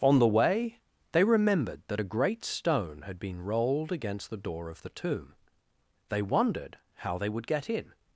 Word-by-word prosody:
On 135 +1 +8
the 120 -3 +8
way 225 - +3 0.3
they 165 +2 +6
remembered 210 - +3
that 105 +1 -1
a 105 0 -4
great 205 - +1
stone 100 - 0
had 95 -3 -10
been 90 -3 -7
rolled 125 - 0
against 105 - -4
the 110 - -5
door 85 -4 -7
of 80 -1 -15
the - - -11
tomb. - - -5 0.7
They 105 - 0
wondered 100 - +1 0.2
how 90 - -4
they 100 +2 -2
would 115 +2 -5
get 150 +1 -1
in. 225 - -3
115 Hz, 185 wpm, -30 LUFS, 100-165 Hz, 0.7 s, On